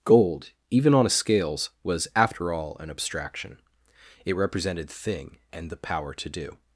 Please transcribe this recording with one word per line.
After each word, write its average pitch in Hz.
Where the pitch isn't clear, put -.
Gold, 98
even 139
on 131
a 104
scales, 85
was, 85
after 87
all, 80
an 78
abstraction. -
It 95
represented 90
thing -
and 85
the -
power 76
to -
do. 76